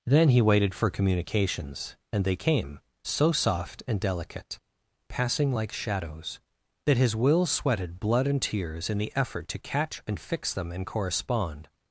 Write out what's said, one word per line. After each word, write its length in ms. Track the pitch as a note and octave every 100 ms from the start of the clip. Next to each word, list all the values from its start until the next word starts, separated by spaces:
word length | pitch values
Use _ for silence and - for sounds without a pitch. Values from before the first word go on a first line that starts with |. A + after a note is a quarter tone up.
Then 240 | - C#3+ D#3+
he 120 | B2
waited 320 | G#2+ G#2 G2+
for 160 | - G#2+
communications, 1040 | - G2 F#2 E2+ G#2+ G2 - C#2+ C#2 - - _
and 140 | G#2
they 100 | F#2+
came, 460 | F#2 - D3 D2 C#2+ _ _
so 280 | - - D#3+
soft 520 | D#3+ A2+ F2 F2 - -
and 140 | G#2
delicate, 600 | G2 F2 E2 - - - _ _ _ _ _
passing 460 | - B2 - C#3+
like 220 | A#2+ A2
shadows, 680 | - - G2 D#2+ D#2 - - _ _ _ _
that 120 | - B2+
his 180 | B2+
will 320 | A2 C3 E3 F3
sweated 520 | - C#3+ G#2+ F2 F2
blood 280 | G#2 A#2+ C3+
and 140 | C#3
tears 500 | - G#2 E2 E2 -
in 80 | G2+
the 120 | G#2+
effort 340 | - C3 F2 D#2+
to 100 | -
catch 440 | - E3+ D#3 - -
and 140 | G2+
fix 320 | - E3 -
them 180 | - E2+
and 140 | F2+
correspond.... 840 | F#2 A2+ F#2 - - A#2+ F2 D2+ D#2 _ _